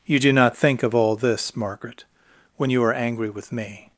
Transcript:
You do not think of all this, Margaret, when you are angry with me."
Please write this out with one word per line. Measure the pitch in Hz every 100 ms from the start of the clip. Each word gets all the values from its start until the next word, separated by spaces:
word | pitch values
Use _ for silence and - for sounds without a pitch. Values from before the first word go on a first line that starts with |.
You | - 147
do | 139
not | 135 123 -
think | 151 127
of | 120
all | 117 110
this, | 110 123 107 -
Margaret, | 127 104 101 113 - - _ _ _ _ -
when | 135
you | 127
are | 117
angry | 127 120 117 107
with | 101 -
me." | 120 104 101 _